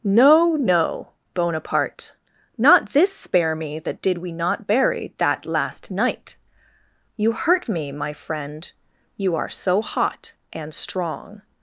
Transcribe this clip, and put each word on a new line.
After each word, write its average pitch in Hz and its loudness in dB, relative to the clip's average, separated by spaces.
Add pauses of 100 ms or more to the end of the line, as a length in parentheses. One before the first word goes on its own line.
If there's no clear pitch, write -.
No, 294 6
no, 175 0 (240)
Bonaparte, 160 -2 (440)
not - 4
this 339 4
spare 160 0
me 160 -6
that - -6
did 180 0
we 175 -6
not 170 -4
bury 208 0
that 147 0
last 143 -4
night! 202 -4 (800)
You 220 2
hurt 349 0
me, 156 -2
my 151 -6
friend, 151 -8 (460)
you 190 0
are 131 -2
so 190 0
hot - -4 (180)
and 156 -6
strong. 170 -6 (200)